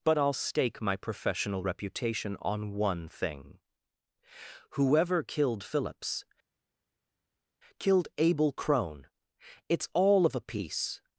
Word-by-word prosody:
But 160 -1 +4
I'll 140 -1 +3
stake 125 -2 -1
my 100 -3 +1
professional 95 0 -3
reputation 100 +2 -3
on 105 0 -3
one 95 -6 -1
thing 70 -5 -6 1.1
whoever 160 +5 +4
killed 125 -11 -1
Phillips, - - -3 1.6
killed 190 -4 +4
Abel 155 -2 +4
Crone! 90 - -1 0.6
It's 170 - 0
all 190 -1 +6
of 140 - -8
a 125 - -2
piece." 105 -7 -4
115 Hz, 105 wpm, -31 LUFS, 100-155 Hz, 1.6 s, all